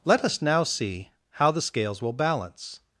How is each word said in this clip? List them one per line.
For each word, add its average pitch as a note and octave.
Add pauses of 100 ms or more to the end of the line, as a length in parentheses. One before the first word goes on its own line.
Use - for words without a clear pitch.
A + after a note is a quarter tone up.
Let G#3
us -
now D#3
see F#2+ (180)
how D3
the D#3+
scales G#2
will A#2
balance." C3 (180)